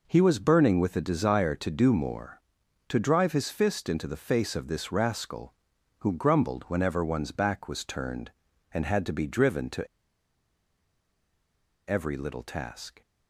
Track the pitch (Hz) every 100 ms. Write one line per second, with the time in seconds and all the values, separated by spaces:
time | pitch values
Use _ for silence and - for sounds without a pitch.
0 | _ 165 185 127 - 165 139 90 92 92
1 | 80 85 104 104 85 73 - 76 127 101
2 | 65 57 58 - _ _ _ _ _ 120
3 | 117 165 185 147 - - 208 - - 80
4 | 78 76 - 120 101 80 65 80 - 92
5 | 113 107 - 58 60 _ _ _ _ _
6 | 104 85 143 160 87 65 - 87 92 85
7 | 80 78 76 - 101 95 - 69 - -
8 | 64 62 - _ _ _ _ 85 73 101
9 | 87 78 76 69 135 78 64 - - _
10 | _ _ _ _ _ _ _ _ _ _
11 | _ _ _ _ _ _ _ _ - 98
12 | 78 69 71 64 - 80 60 - - _
13 | _ _